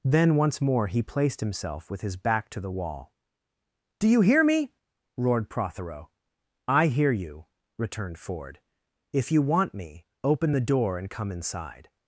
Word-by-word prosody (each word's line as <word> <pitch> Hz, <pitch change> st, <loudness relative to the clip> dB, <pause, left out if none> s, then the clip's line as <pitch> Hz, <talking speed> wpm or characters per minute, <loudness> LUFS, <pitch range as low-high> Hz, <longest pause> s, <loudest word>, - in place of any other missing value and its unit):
Then 155 Hz, +4 st, +5 dB
once 150 Hz, 0 st, +2 dB
more 130 Hz, -6 st, +2 dB
he 120 Hz, +4 st, -1 dB
placed 140 Hz, +3 st, -1 dB
himself 90 Hz, -7 st, -6 dB
with 100 Hz, -, -7 dB
his 100 Hz, -4 st, -5 dB
back 110 Hz, +2 st, 0 dB
to 105 Hz, -, -8 dB
the 95 Hz, 0 st, -7 dB
wall. 85 Hz, -6 st, -7 dB, 0.9 s
"Do 215 Hz, -, +3 dB
you 230 Hz, -1 st, +7 dB
hear 255 Hz, +11 st, +7 dB
me?" 310 Hz, -3 st, +3 dB, 0.4 s
roared 125 Hz, -3 st, 0 dB
Prothero. 85 Hz, -7 st, -7 dB, 0.6 s
"I 160 Hz, -, +5 dB
hear 145 Hz, -1 st, +3 dB
you!" 80 Hz, -7 st, -6 dB, 0.3 s
returned 100 Hz, -6 st, -6 dB
Ford. 80 Hz, -9 st, -10 dB, 0.5 s
"If 135 Hz, -2 st, -1 dB
you 155 Hz, -2 st, +5 dB
want 170 Hz, +7 st, +2 dB
me, 85 Hz, -3 st, -13 dB, 0.2 s
open 150 Hz, +2 st, +2 dB
the 130 Hz, -4 st, 0 dB
door 120 Hz, -9 st, +1 dB
and 95 Hz, +2 st, -9 dB
come 105 Hz, -3 st, -6 dB
inside." 85 Hz, -1 st, -8 dB
115 Hz, 165 wpm, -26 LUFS, 90-145 Hz, 0.9 s, you